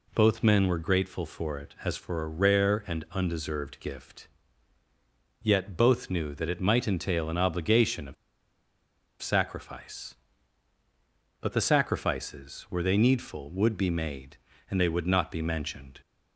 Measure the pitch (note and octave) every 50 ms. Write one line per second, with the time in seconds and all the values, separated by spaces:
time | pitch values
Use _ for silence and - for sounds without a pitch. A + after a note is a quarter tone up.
0 | _ _ - - G#2+ A2 G#2 - - A2 G#2 G2+ G2 F#2 F2 E2 E2 - F#2+ F#2
1 | F#2 - - - E2 D2+ - - E2+ D2+ D2 C#2+ C#2+ - - - - F#2 E2 -
2 | - - F2 E2 D#2 D#2 D#2 E2 F#2+ G2+ G2+ G2+ G2 G2+ G#2 G#2+ - - E2+ E2
3 | - - - F#2+ F#2 F2 E2+ D#2+ D#2 D#2+ D#2 D2+ D2 C#2+ - - - D2+ C#2 C2+
4 | - - - - - _ _ _ _ _ _ _ _ _ _ _ _ _ _ _
5 | _ _ _ _ _ _ _ _ - G#2+ G2+ F#2+ F#2 - F2+ - A2+ B2+ B2+ -
6 | - - F#2 F2 D#2 D2 C#2+ - E2 D#2+ F2 F2 F2+ G2 A2+ B2+ B2+ A2+ G2 E2+
7 | - G2 F2 E2+ D#2+ D#2 E2 F2 F#2 F#2 D#2+ F2 D#2+ G#2+ A2 A#2+ A#2 - - -
8 | D2 C2+ - _ _ _ _ _ _ _ _ _ _ _ _ _ _ _ _ _
9 | _ _ _ _ - - G#2 G2 F#2 - - F2 - - - - - - - -
10 | - - - _ _ _ _ _ _ _ _ _ _ _ _ _ _ _ _ _
11 | _ _ _ _ _ _ _ _ - G#2 - A#2 - - D3+ C#3+ C3+ - G2+ -
12 | - F2 D2 C2+ - - - C#2 C2+ C#2 - - - - F2+ F2 E2+ F#2 G2 G#2
13 | A2+ B2+ C3 B2+ - - - D2+ C#2 D2 E2+ F#2+ G#2 A#2 G#2 F#2 G2 F2+ E2+ E2
14 | D#2+ D#2 C#2+ C2+ C2 C2+ - _ _ _ _ _ _ _ G2+ F#2 F2+ E2+ E2 F2
15 | D#2+ E2+ F#2 F#2 F2 - - E2 D#2+ E2 E2 D#2 D2 - - C#2+ C#2 C2+ C2+ -
16 | _ _ _ _ _ _ _